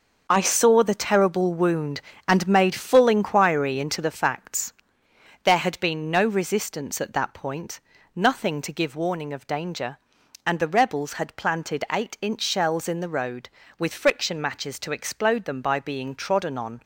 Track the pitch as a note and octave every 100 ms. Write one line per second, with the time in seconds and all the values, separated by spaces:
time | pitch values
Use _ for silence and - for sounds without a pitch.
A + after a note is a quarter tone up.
0 | _ _ _ F#3+ F#3+ - A#3 A3+ G#3+ G3+
1 | - G3+ G3 F3+ F#3 E3+ F3 E3 D3+ C#3+
2 | - - - F#3 F3 G3 F#3+ - - B3+
3 | A#3+ G#3+ G3+ G3+ F#3 D3+ C#3 C3+ D3 -
4 | D#3 - D3 - - - - _ _ _
5 | _ _ _ _ - F3+ F3 E3 F3 D#3
6 | D#3 E3+ A3 G3 F3 D3 - D#3 C3+ -
7 | C#3+ C#3 C3 - C#3 D3 - - _ _
8 | _ - A3 C4+ G3+ D3+ - D3+ D#3+ C#3+
9 | E3+ F3 D3 C#3 - D3 F3 E3 B2+ C3+
10 | _ _ _ - - E3+ D#3+ G3+ B3+ D3
11 | D3 - D#3 - F3+ E3 D#3 D3+ - F3+
12 | A#3+ - G#3 A3 - G3 E3 E3 E3+ E3+
13 | F3 D3+ B2+ B2 - _ - _ E3 -
14 | C#4+ - - E3 D3 - D3 - - C#3
15 | - - G#3+ A3+ F#3 C3+ C3+ C#3 D3+ C3+
16 | C3 C3 - G3 F3+ C3 A2+ A#2+